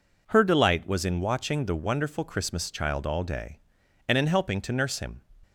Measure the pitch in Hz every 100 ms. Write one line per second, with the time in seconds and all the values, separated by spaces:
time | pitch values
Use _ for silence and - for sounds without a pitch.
0 | _ _ _ 220 196 160 107 85 87 95
1 | 92 87 98 127 - 151 110 80 90 135
2 | 147 156 156 - - 87 - - 76 71
3 | 76 80 90 65 57 73 _ _ _ _
4 | - 127 151 190 185 98 - 123 135 -
5 | 62 60 _ - -